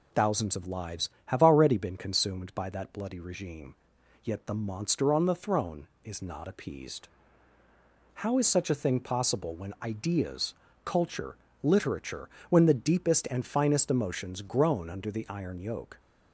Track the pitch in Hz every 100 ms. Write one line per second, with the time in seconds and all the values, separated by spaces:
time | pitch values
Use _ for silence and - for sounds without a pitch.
0 | _ - 107 107 107 98 92 92 87 85
1 | - _ - 127 160 151 156 110 95 92
2 | 98 92 101 92 90 - 95 95 95 -
3 | 98 92 87 90 95 80 67 - _ _
4 | _ _ - 101 - 107 101 92 104 -
5 | 139 151 180 170 - 180 87 78 71 _
6 | - 101 92 76 80 - - 67 64 -
7 | - _ _ _ _ _ _ _ _ _
8 | _ - 214 254 233 185 165 147 143 127
9 | - 123 127 107 85 82 98 - 117 110
10 | 165 170 82 65 - - _ _ - 175
11 | 170 - 67 - _ _ 143 196 147 87
12 | - 71 67 - - 170 165 135 151 175
13 | 170 160 - 123 117 143 147 147 - 131
14 | 98 87 90 92 98 120 160 120 82 92
15 | 104 107 110 101 92 90 101 104 60 -
16 | _ _ _